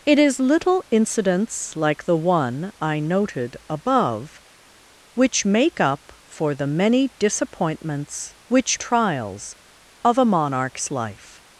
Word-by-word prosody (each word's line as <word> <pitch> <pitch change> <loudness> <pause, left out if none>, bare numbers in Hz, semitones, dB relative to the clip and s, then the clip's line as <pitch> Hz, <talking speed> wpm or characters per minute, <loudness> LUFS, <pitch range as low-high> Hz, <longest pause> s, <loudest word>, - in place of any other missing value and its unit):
It 295 0 +5
is 285 -3 +5
little 335 +8 +3
incidents 220 -4 0
like 150 -4 -1
the 175 -1 +2
one 165 - 0
I 155 -1 -1
noted 155 -6 -2
above 245 - -1 0.7
which 255 -3 +3
make 230 +12 +2
up 140 +2 -1
for 150 -3 -3
the 140 +1 -4
many 220 - +2
disappointments 160 - -3
which 255 0 +3
trials 135 - -2 0.5
of 240 +1 +4
a 260 - +5
monarch's 145 - 0
life. 115 -7 -8
180 Hz, 120 wpm, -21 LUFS, 145-240 Hz, 0.7 s, It